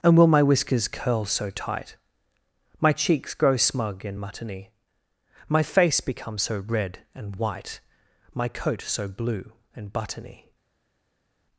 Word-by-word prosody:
"And 170 -1 +8
will 170 0 +10
my 150 -2 +7
whiskers 135 -5 +3
curl 115 -4 -2
so 100 -1 -1
tight? 100 - -7 0.8
My 155 - +6
cheeks 155 0 0
grow 135 - +4
smug 110 -5 +1
and 100 -1 -7
muttony? 100 0 -9 0.8
My 155 +1 +3
face 170 -1 +4
become 115 -4 -7
so 100 +1 -1
red 100 -3 -3
and 100 -2 -10
white? 110 -2 -5 0.5
My - - -2
coat - - -4
so 100 - -3
blue 110 +1 -5 0.2
and 105 -3 -12
buttony? 110 -2 -8
110 Hz, 135 wpm, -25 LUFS, 100-140 Hz, 0.8 s, will